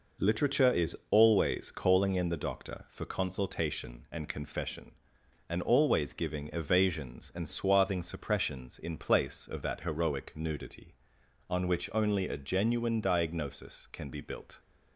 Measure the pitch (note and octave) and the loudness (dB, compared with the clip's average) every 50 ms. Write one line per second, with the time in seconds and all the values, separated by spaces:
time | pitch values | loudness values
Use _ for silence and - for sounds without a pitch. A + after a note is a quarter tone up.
0 | _ _ _ - E2+ G2+ A2+ - D3+ C#3 - - C3+ B2+ - F2 E2+ D#2+ - - | _ _ _ 0 2 2 2 2 0 0 2 4 4 4 4 4 2 0 -2 -6
1 | _ _ - G#2+ A2+ A2+ A2 F#2+ E2 C#2+ B1+ - - - - - - F#2+ F#2 F#2 | _ _ 6 8 8 8 8 4 4 2 0 -4 -6 -10 -12 0 2 4 4 6
2 | G2 G2 F#2+ F#2 F2+ F2 E2+ D2+ D#2+ D2 B1+ - - - - - - _ - - | 4 2 0 0 0 0 -2 -2 -2 -4 -6 -6 -10 -10 -10 -10 -12 _ -10 -10
3 | D#2+ - - - F#2+ F#2 - - G2 F#2 - - E2 D2+ - - - A#1+ A#1+ A#1+ | -6 -4 -2 -2 -2 -2 0 -2 -2 -2 0 -2 -2 -2 -2 -6 -8 -10 -12 -14
4 | B1+ _ - D#2+ D2+ C#2 - D2 D2 - - D2+ C#2+ - - C#2+ - - - _ | -14 _ -6 -6 -6 -4 -4 -6 -6 -4 -4 -4 -4 -4 -8 -10 -14 -18 -20 _
5 | _ _ _ _ _ _ _ _ _ _ E2+ F2+ - - A#2+ C#3 D#3 C3+ A2 E2 | _ _ _ _ _ _ _ _ _ _ -4 -4 2 2 4 4 4 4 2 2
6 | D2 C#2+ - - E2+ D2+ D2 D2 C#2+ D2+ D2+ E2 D#2 - F#2 F#2 F#2+ F#2 E2+ D#2+ | 2 0 -2 -2 -4 -4 -2 -6 -6 -4 -6 -6 0 2 4 4 4 2 0 -4
7 | C#2 B1 A#1+ - - - - F2 E2+ - - - - F#2+ G2 G2 F#2+ - G2 F2+ | -6 -8 -10 -12 -14 -10 -6 -4 -2 -2 -2 0 2 4 4 4 4 2 0 -4
8 | E2+ - - - - - G#2+ G2+ - - D2 B1+ B1+ B1+ - - D#2 E2+ D#2+ C#2+ | -4 -6 -8 -10 -2 -2 0 0 0 -4 -6 -8 -10 -12 -12 -8 -6 -6 -6 -6
9 | - - A#2 F2+ C#2+ C2+ - - - G#1+ - D2 C2+ C#2+ A#1+ - - F2 D2+ D#2 | 2 4 4 4 4 0 -6 -10 -8 -6 -6 -4 -4 -4 -4 -4 -4 -4 0 0
10 | E2+ D#2 C#2+ C#2 - - - D#2 D#2+ D#2+ D#2 C#2 C2 A#1+ - - - - - _ | 0 0 0 -2 -6 -8 -6 -4 -2 -2 -2 -2 -4 -10 -10 -14 -16 -20 -20 _
11 | _ _ _ _ _ _ _ _ _ - F2+ F2+ F#2 F2 F2+ F2 - - - A2 | _ _ _ _ _ _ _ _ _ -2 0 0 2 2 2 0 0 -2 0 0
12 | G#2+ G#2+ G#2 G2 F#2+ - C2+ C#2+ C#2 - F#2+ F#2 G#2 A#2 A#2+ A#2+ A#2 A#2 A2+ A2 | 2 2 2 0 0 -2 -4 -6 -4 0 2 2 4 2 2 2 0 0 0 2
13 | G2+ F#2+ F2+ F2 F2 D#2+ E2 E2 D2+ C#2 - - - - - - - - - - | 2 2 2 2 2 0 0 -2 -2 -4 -6 -10 -12 -12 -12 -12 -12 -12 -8 -8
14 | D#2 C#2 B1+ D2 - - C2 A#1 - - - - _ _ _ _ _ _ _ | -6 -6 -6 -8 -6 -6 -8 -8 -8 -14 -20 -20 _ _ _ _ _ _ _